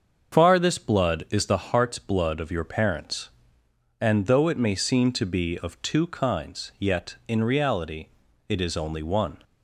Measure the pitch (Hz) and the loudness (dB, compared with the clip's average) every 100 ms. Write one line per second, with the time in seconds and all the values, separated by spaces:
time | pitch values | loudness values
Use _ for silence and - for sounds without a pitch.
0 | _ _ _ - 170 185 175 - - 104 | _ _ _ 6 6 6 4 -2 2 2
1 | 87 82 - 107 - 98 - 120 120 - | 4 0 -2 -2 0 -2 2 0 0 -4
2 | - 95 80 78 80 82 80 - 110 78 | -2 0 0 -2 -4 -6 -4 -2 0 -2
3 | - - - _ _ _ _ _ _ _ | -8 -12 -12 _ _ _ _ _ _ _
4 | 113 107 95 131 160 135 113 98 - 127 | 0 2 4 2 2 0 -2 -2 0 2
5 | 123 123 98 90 85 85 87 - - 151 | 2 0 -2 -2 -2 -4 -8 -10 -4 -2
6 | 175 - 131 90 73 - - _ 98 87 | -2 -2 -2 -2 -6 -14 -16 _ -2 -2
7 | - - - 113 110 139 143 101 80 78 | -4 -20 -4 -2 0 0 0 -2 -4 -10
8 | - _ _ _ _ 101 87 - 78 78 | -14 _ _ _ _ -2 -2 -2 -4 -6
9 | 78 101 90 80 _ _ | -2 -2 -2 -8 _ _